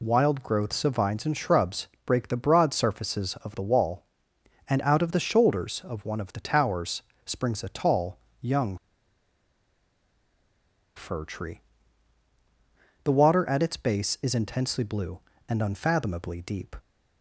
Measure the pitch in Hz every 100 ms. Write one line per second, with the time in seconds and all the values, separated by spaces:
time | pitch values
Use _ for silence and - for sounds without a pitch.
0 | 113 120 139 139 - 107 104 - 147 120
1 | 101 107 156 147 - 160 90 - - _
2 | - 123 - 123 143 165 156 - 113 -
3 | 107 - 95 - 107 101 98 123 85 87
4 | _ _ _ _ _ _ - 135 143 151
5 | 170 170 - 220 226 104 - - 185 113
6 | 110 110 98 - - 151 127 90 85 -
7 | _ _ - - 123 110 101 - 175 110
8 | 87 - _ _ 120 139 113 90 _ _
9 | _ _ _ _ _ _ _ _ _ _
10 | _ _ _ _ _ _ _ _ _ -
11 | - 82 78 - 82 - _ _ _ _
12 | _ _ _ _ _ _ _ _ _ _
13 | - 135 147 180 - 139 165 - 123 101
14 | 98 - 131 120 107 - 131 - 107 107
15 | 90 90 _ _ - 117 104 101 160 165
16 | 107 87 85 87 87 101 - - _ _
17 | _ _